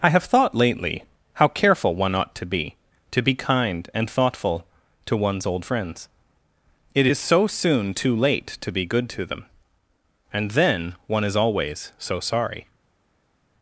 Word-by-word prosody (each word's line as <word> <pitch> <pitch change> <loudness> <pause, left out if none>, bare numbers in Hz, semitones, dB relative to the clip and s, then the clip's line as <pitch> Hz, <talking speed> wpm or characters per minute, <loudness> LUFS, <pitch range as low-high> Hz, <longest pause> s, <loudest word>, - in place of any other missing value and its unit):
I 175 - +8
have 180 +1 +4
thought 250 +7 +4
lately 120 0 +1 0.3
how - - +6
careful 85 - +3
one 95 0 0
ought 95 - -1
to - - -8
be, 90 -4 -4 0.3
to 125 - +2
be 130 +2 +3
kind 120 -11 0
and 110 0 -1
thoughtful 125 -9 0 0.4
to - - 0
one's 100 -3 -1
old 90 0 -3
friends. 90 -5 -5 0.9
It 140 -1 +5
is 130 +1 +3
so 180 +6 +4
soon 135 - 0
too 125 +2 0
late 135 +5 +1
to - - -5
be 95 -1 -1
good 120 +6 -1
to - - -6
them, - - -8 0.9
and 105 0 -2
then 90 - +2
one 110 -1 0
is 100 0 -2
always 105 -8 -1
so - - -5
sorry." - - -3
110 Hz, 165 wpm, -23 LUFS, 95-130 Hz, 0.9 s, I